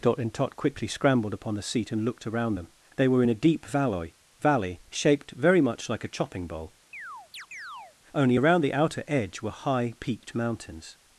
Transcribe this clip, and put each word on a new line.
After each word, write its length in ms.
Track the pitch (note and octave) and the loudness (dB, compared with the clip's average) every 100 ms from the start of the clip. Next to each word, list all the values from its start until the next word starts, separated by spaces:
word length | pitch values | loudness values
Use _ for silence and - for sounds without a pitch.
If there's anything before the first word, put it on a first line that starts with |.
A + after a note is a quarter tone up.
Dot 160 | B2 A2+ | 2 2
and 160 | A#2 | -2
Tot 220 | - C3 | -2 -4
quickly 320 | - F#2 - A2 | -2 -4 -4 -8
scrambled 460 | - C#3+ B2+ G#2+ | 0 2 2 0
upon 200 | G#2+ A#2 | -6 -6
the 80 | G#2 | -6
seat 300 | - B2 G#2 | -2 -4 -2
and 120 | A2 | -2
looked 220 | A2+ - | -2 -4
around 300 | A#2 A2+ A#2 | -6 -4 -2
them. 160 | F#2+ E2+ _ _ - | -4 -6 _ _ 0
They 120 | C3 | 4
were 160 | B2+ | 6
in 60 | A#2+ | 4
a 60 | |
deep 300 | A2 D#3+ D#3 | 4 2 2
valley 480 | - C#3+ C3+ F#2 E2 _ _ _ | -2 -2 0 -2 -6 _ _ _
valley, 400 | D3 C#3 F#2 F2+ - | 2 2 0 -8 -10
shaped 400 | - D#3 D3 - | 0 4 4 0
very 300 | - D3+ F#3 | 0 4 6
much 280 | C3 A2+ - | 4 0 -6
like 140 | G#2+ | -6
a 100 | - | -6
chopping 320 | - D3 G2 | -6 -6 -4
bowl, 280 | E2+ E2 D#2+ _ _ C6+ - A#5+ F5+ - - - - A#5+ F#5+ _ - | -8 -8 -12 _ _ -16 -14 -16 -18 -20 -16 -16 -14 -14 -18 _ -6
only 240 | D#3+ C3 | 2 4
around 280 | B2 D3 F3 | 6 6 4
the 120 | C#3+ | 2
outer 300 | C3+ D#3 - - | 2 0 0 -2
edge 340 | C#3+ F#2+ - | 0 0 -6
were 120 | G#2+ | -8
high, 420 | - D3 C3 A#2+ A2+ | -6 -2 0 -2 -4
peaked 340 | - G#2+ - | -6 -6 -6
mountains. 600 | A#2 A#2 A2 - D#2+ - - _ | -4 -4 -4 -10 -14 -16 -20 _